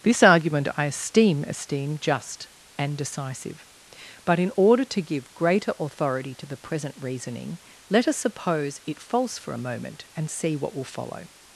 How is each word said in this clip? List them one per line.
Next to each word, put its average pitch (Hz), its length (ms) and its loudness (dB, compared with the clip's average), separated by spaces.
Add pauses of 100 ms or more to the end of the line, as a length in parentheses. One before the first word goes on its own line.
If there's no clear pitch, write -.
This 233 200 6
argument 160 440 6 (100)
I 147 80 0
esteem 151 600 2
esteem 143 520 -6
just - 480 -4 (280)
and 143 220 -4
decisive; 139 680 -10 (580)
but 170 140 4
in 180 160 2
order 233 280 6
to 208 180 -2
give 147 340 -6
greater 180 440 0
authority 135 560 -4
to - 120 -16
the 139 100 -10
present 147 420 -8
reasoning, 131 600 -8 (300)
let 220 180 4
us 311 80 2
suppose 156 720 -2
it 151 140 -8
false 247 400 -2
for 139 160 -10
a 120 80 -6
moment, 123 420 -8 (100)
and 156 140 -6
see 160 260 -2
what 143 200 -6
will 131 100 -6
follow. - 400 -10 (300)